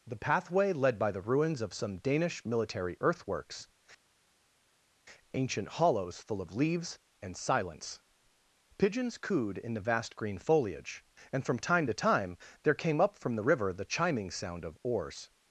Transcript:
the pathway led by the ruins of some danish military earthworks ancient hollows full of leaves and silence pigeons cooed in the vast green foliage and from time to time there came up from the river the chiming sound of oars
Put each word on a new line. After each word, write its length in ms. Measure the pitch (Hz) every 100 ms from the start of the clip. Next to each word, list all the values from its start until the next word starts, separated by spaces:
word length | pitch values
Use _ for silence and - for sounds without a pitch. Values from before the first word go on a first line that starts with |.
| -
the 100 | 117
pathway 560 | - 165 180 180 196
led 240 | 160 131 104
by 140 | 107
the 100 | 95
ruins 400 | 98 135 160 139
of 140 | 104
some 220 | - 110 92
danish 460 | 131 147 170 -
military 540 | 110 117 110 104 90 85
earthworks 680 | 147 175 - 85 - - - _ _ - _ _ _ _ _ _ _ _ _ _ - - _
ancient 340 | - 127 - 95
hollows 500 | - 165 113 90 -
full 180 | - 104
of 140 | 87
leaves 420 | 101 156 170 170 - _ _
and 160 | 98 90
silence 640 | - 131 90 78 - - _ _ _ _ _ _ _ -
pigeons 400 | 196 226 247 -
cooed 400 | - 180 107 98
in 160 | 113
the 120 | 113 98
vast 280 | 117 117
green 240 | - 107 95
foliage 680 | - 160 110 71 - - _ - -
and 140 | 135
from 140 | 131 120
time 260 | - 175
to 100 | 139
time 440 | 104 208 165 92 90 - -
there 120 | 151 147
came 260 | 170 151
up 160 | 202 -
from 180 | 135 113
the 80 |
river 300 | 107 160 98
the 100 | 92
chiming 460 | 98 - 175 131 92
sound 340 | - 92 87
of 140 | 85 82
oars 460 | 123 110 73 - - _ _